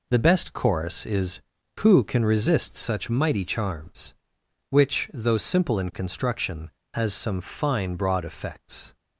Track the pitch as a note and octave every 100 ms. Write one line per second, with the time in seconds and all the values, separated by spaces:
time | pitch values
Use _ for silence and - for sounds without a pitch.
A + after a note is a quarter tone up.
0 | _ A#2+ C3+ F#3 - - A#2+ E2 E2 -
1 | - G2+ F#2 - _ _ _ - A3 E3+
2 | G#2 B2 A2 A2 A#2+ F3 - - - G#2+
3 | - A#2+ D#3 A#2 F#2 - G2+ D#2+ D#2+ -
4 | - _ _ _ _ _ _ C#3 C#3 -
5 | - C3 A2+ A2+ - F3+ F3 G#2 F#2 -
6 | F#2 - B2+ - - E2+ E2 _ _ -
7 | A2 - A2+ F#2+ - - D3 A#2+ F#2 F2
8 | F#2+ F#2 F2 - F#2 - - - - _
9 | _